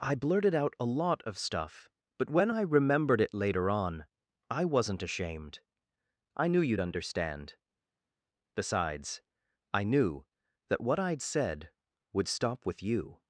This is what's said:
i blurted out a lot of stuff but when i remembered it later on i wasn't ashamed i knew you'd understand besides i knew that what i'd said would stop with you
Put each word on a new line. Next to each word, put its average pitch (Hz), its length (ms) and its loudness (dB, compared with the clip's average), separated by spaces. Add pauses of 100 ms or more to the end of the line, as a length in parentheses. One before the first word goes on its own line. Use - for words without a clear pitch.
i 135 120 0
blurted 175 400 2
out 147 240 2
a 123 60 -2
lot 151 420 0
of 104 100 -8
stuff - 500 -6 (300)
but 131 120 -2
when 180 200 2
i 220 140 -2
remembered 143 600 4
it - 120 2
later 98 360 0
on 90 360 -2 (440)
i 147 160 0
wasn't 104 380 0
ashamed 82 560 -8 (760)
i 160 120 0
knew 175 140 4
you'd 113 200 2
understand 82 760 -4 (1000)
besides 82 680 -4 (540)
i 101 100 0
knew 101 400 2 (440)
that - 120 2
what 135 200 0
i'd 175 220 -2
said 85 480 -2 (420)
would 98 160 2
stop - 360 -2
with - 180 -4
you 98 480 -2